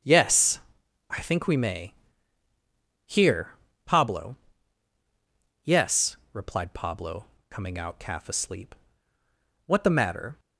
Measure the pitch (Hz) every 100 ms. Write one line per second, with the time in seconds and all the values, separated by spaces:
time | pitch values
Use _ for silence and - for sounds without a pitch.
0 | 135 165 117 - - - - _ _ _
1 | _ - - 170 - 143 113 90 90 _
2 | _ _ _ _ _ _ _ _ _ _
3 | _ 202 185 87 - - _ _ - 170
4 | 123 87 87 135 _ _ _ _ _ _
5 | _ _ _ _ _ _ - 170 107 -
6 | - - _ 107 - - 90 - 87 82
7 | 85 85 - _ _ - 92 87 85 -
8 | - 80 - - - 92 - - _ _
9 | _ _ _ _ _ _ - 196 202 156
10 | 98 87 - 147 _